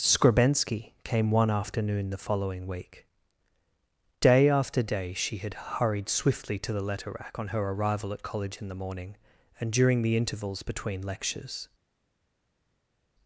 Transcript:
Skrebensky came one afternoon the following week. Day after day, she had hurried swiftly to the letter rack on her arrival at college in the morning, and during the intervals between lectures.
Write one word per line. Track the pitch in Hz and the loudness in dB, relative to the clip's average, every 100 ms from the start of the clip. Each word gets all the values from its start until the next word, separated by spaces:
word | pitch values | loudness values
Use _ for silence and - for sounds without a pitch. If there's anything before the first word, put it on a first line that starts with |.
Skrebensky | - - 131 113 127 143 - 107 - _ | 2 6 6 8 6 4 0 -4 -8 _
came | - 117 110 | -2 0 4
one | 110 110 | 4 4
afternoon | 104 95 - 107 104 98 | 2 -2 -2 0 -2 -2
the | 98 | -6
following | - 104 98 92 | -2 -2 -2 -4
week. | 92 90 - - _ _ _ _ _ _ _ _ _ _ _ _ | -6 -6 -8 -20 _ _ _ _ _ _ _ _ _ _ _ _
Day | 131 127 143 | 6 8 6
after | 143 131 - | 4 2 -2
day, | 110 101 92 | 0 -4 -4
she | 90 - 104 | -6 -6 -6
had | 104 | -8
hurried | - - - 117 104 98 | -10 -8 -2 0 0 -2
swiftly | - 143 - - 104 | -2 0 -2 -4 -6
to | - | -4
the | 104 | -4
letter | 98 98 - | -4 -4 -6
rack | - - - | -10 -10 -10
on | 104 | -6
her | 110 98 | -2 -2
arrival | 98 104 104 104 | 0 0 0 -4
at | 104 | -8
college | - 107 98 - | -6 -4 -6 -6
in | 101 | -8
the | 95 | -6
morning, | 95 92 92 104 _ _ _ - | -6 -6 -10 -14 _ _ _ -6
and | 117 | -2
during | 113 127 123 | 4 4 4
the | 113 113 | 2 2
intervals | 117 107 104 98 | 0 -4 -6 -6
between | - - 110 95 | -8 -6 -6 -6
lectures. | 98 95 - - 131 - - _ _ _ _ _ _ _ _ _ _ _ _ _ _ _ | -6 -6 -6 -8 -10 -12 -14 _ _ _ _ _ _ _ _ _ _ _ _ _ _ _